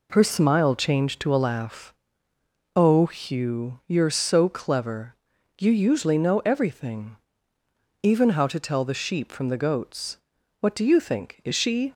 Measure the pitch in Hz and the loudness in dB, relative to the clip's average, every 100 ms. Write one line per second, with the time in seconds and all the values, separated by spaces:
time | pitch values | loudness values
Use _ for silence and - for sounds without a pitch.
0 | _ 208 208 - 147 156 147 123 - 139 | _ 2 2 2 2 4 2 0 -2 0
1 | 139 - 151 135 127 117 113 - - _ | -2 -4 -2 0 0 -4 -8 -14 -20 _
2 | _ _ _ _ _ _ _ 180 170 156 | _ _ _ _ _ _ _ 4 6 6
3 | 165 - - 127 120 117 120 123 - 170 | 4 -2 -8 -4 -4 -4 -8 -12 -4 0
4 | 160 - - 170 180 - - 131 117 110 | 0 0 2 2 2 -2 -2 -2 -2 -10
5 | 120 _ _ _ _ _ 202 226 196 294 | -12 _ _ _ _ _ 0 2 2 2
6 | 160 156 175 202 208 285 208 - 123 110 | 2 2 2 0 0 0 -2 -4 -8 -8
7 | 107 110 _ _ _ _ _ _ _ _ | -12 -18 _ _ _ _ _ _ _ _
8 | 208 226 247 151 139 165 - 139 131 135 | 0 4 2 2 -2 -2 -4 -2 -2 -4
9 | - 180 - - 131 127 147 139 - - | -4 -6 -6 -6 -4 -2 -2 -2 -6 -12
10 | - - _ _ _ _ 208 208 220 330 | -12 -12 _ _ _ _ -4 0 2 2
11 | - 110 82 - - 127 240 233 269 | 2 -6 -6 -12 -6 -4 -2 -2 -4